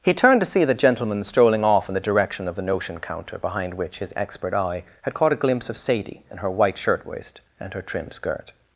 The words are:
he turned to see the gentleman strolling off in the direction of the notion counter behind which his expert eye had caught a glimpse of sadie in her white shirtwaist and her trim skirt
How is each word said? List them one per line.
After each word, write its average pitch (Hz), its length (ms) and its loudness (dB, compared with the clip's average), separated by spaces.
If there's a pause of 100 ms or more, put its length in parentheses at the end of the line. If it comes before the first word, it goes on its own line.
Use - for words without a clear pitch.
he 175 120 2
turned 254 240 6
to 196 80 0
see 180 180 4
the 131 80 2
gentleman 113 500 2
strolling 110 400 4
off 104 240 4
in 98 60 -6
the 95 60 0
direction 98 480 0
of 87 80 -6
the 98 80 -6
notion 92 340 -2
counter 85 400 -10
behind 90 380 -4
which 90 240 -6
his 95 160 -8
expert - 380 -4
eye 90 300 -2 (180)
had - 120 -4
caught 156 180 2
a 147 40 2
glimpse 127 340 0
of 117 80 -8
sadie - 540 -4
in - 60 -14
her 95 120 -4
white 98 280 2
shirtwaist - 640 -4 (180)
and 95 160 -10
her 95 80 -6
trim 82 260 -8
skirt - 420 -8 (240)